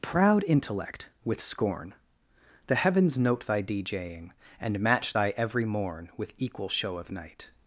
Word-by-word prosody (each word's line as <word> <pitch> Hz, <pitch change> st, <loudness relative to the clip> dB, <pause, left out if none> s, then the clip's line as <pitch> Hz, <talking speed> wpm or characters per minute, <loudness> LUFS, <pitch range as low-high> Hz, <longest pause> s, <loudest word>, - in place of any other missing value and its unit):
Proud 200 Hz, +4 st, +4 dB
Intellect! 135 Hz, -, -1 dB
with -, -, -3 dB
scorn -, -, +1 dB, 0.7 s
The -, -, +2 dB
Heavens 185 Hz, -7 st, +4 dB
note 125 Hz, -1 st, +1 dB
thy 105 Hz, -1 st, 0 dB
djing, 90 Hz, -4 st, -6 dB, 0.3 s
And 105 Hz, -3 st, -3 dB
match 115 Hz, +4 st, +2 dB
thy 105 Hz, -2 st, +1 dB
every 115 Hz, 0 st, -1 dB
morn 95 Hz, -6 st, -5 dB
With 105 Hz, -1 st, -8 dB
equal 125 Hz, -6 st, -6 dB
show 90 Hz, -1 st, 0 dB
of 85 Hz, -, -12 dB
night. 85 Hz, -5 st, -12 dB
105 Hz, 150 wpm, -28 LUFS, 95-125 Hz, 0.7 s, Proud